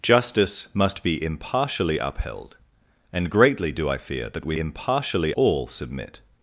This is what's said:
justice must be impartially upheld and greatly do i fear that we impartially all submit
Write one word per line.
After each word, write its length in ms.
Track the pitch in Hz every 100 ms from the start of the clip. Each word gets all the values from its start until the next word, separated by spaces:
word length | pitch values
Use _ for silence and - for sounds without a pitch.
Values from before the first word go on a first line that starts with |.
justice 640 | - 120 123 110 95 - -
must 300 | 98 98 -
be 200 | 90 80
impartially 760 | 80 78 - 127 139 - 87 78
upheld 580 | 69 - - 50 - - _ _ _ _ _
and 160 | 87 87
greatly 420 | 101 131 135 85
do 160 | 73 76
i 120 | 67
fear 300 | - 65 55
that 140 | -
we 120 | 76 78
impartially 760 | 80 - - 135 - 95 78
all 340 | - 127 73 60
submit 520 | - 65 65 50 - _ _